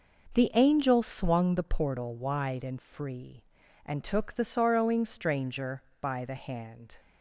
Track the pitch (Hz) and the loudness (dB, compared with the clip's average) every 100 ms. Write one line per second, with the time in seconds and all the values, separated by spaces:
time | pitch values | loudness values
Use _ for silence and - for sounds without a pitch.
0 | _ _ - - 240 226 277 302 269 240 | _ _ -2 2 4 6 6 6 4 4
1 | 226 - 175 170 180 180 - - 147 127 | 2 -2 2 4 4 0 2 2 2 -2
2 | 120 117 127 143 135 131 131 127 - - | -6 -6 -2 -2 -2 -4 -6 -10 -12 -10
3 | 143 127 131 131 _ _ _ _ - 147 | -8 -8 -14 -20 _ _ _ _ -8 -6
4 | - 208 - - 226 - 233 226 226 233 | -2 -2 -2 -4 -2 0 2 2 2 0
5 | 226 - 170 143 131 127 131 131 _ _ | -2 -4 -2 -2 -4 -6 -8 -8 _ _
6 | 139 127 127 131 - 123 113 117 113 - | -6 -6 -8 -10 -8 -10 -10 -18 -20 -20
7 | _ _ | _ _